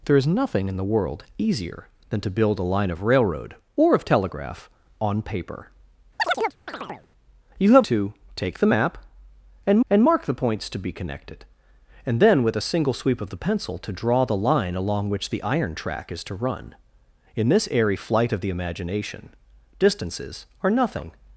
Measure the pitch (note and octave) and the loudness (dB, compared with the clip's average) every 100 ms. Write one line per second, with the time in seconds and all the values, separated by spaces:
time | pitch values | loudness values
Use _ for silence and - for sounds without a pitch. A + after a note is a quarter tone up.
0 | - C#3+ C3+ G3+ C4+ - F#2+ F#2 F#2+ A2 | 4 4 4 0 0 -2 -2 -2 0 0
1 | E2 D2+ - - A3 C#3+ E2 - - _ | 0 -6 -12 -4 -2 0 -4 -10 -18 _
2 | - G#2 G2+ G2 G#2+ G2 F2+ F#2+ G2+ E2 | -6 -4 -2 2 2 2 0 0 0 -2
3 | G#2 C3 G#2+ D2 A1 - _ - E4 A#3 | 2 4 4 -2 -10 -16 _ 2 4 4
4 | - B2 F#2 C#2+ C2+ - - _ _ _ | 2 2 2 -6 -10 -12 -18 _ _ _
5 | G#2+ G#2 - F#2+ - - - - - _ | -2 -2 -4 -8 -6 -12 -14 -20 -20 _
6 | _ - - F5+ A4 - - B3+ - - | _ -6 -4 -2 -4 -6 -16 -14 -12 -14
7 | - _ _ - _ - G3 C4 A3 A2 | -16 _ _ -20 _ 0 6 6 6 0
8 | G2+ - - - F#2+ - G#3 A2 C#3+ - | 0 -6 -18 -6 -6 0 2 4 0 -4
9 | - - - - - - - G#3 B3+ G3+ | -20 -20 -20 -20 -20 -6 2 2 4 4
10 | C4 E4 - B2+ B2 G#2+ - G2+ F#2 - | 4 4 0 -2 0 -2 -6 -6 -6 -6
11 | F2 C#2 - - - _ _ _ _ - | -8 -8 -12 -18 -20 _ _ _ _ -10
12 | - A#2 A3 E3 A2+ G#2+ - E3+ C#3 A#2 | -2 4 6 6 4 0 -2 0 0 0
13 | C#3 B2 G2 F#2 F3 G#3+ - E2+ - F#2+ | -2 -2 -4 -6 -4 -2 -4 -8 -8 -4
14 | A#2 B2 B2+ G2+ A2 D3 F2+ F2+ G2 G#2 | 0 2 2 0 2 0 0 -2 -2 -2
15 | G2+ G2+ - G#2 G2+ D3+ G#2 D2+ - C#2 | -2 -4 -4 -6 -2 -2 -2 -6 -8 -8
16 | - F2 - G2 B2+ G#2 - - _ _ | -8 -12 -10 -6 -6 -6 -12 -20 _ _
17 | _ _ _ - A2 G3 - B2 G#2+ F#2+ | _ _ _ -2 2 2 2 0 2 0
18 | - A2+ A#2 G2+ G2 F2 F2 E2+ E2+ G#2 | 0 0 2 -2 -2 -4 -4 -6 -4 -4
19 | G2+ - - _ _ - _ - G3 - | -6 -12 -18 _ _ -20 _ 2 2 2
20 | F2 - - D#2+ - _ G3 A#3 B3 - | -8 -8 -12 -12 -18 _ 0 2 0 -4
21 | - - - | -10 -16 -20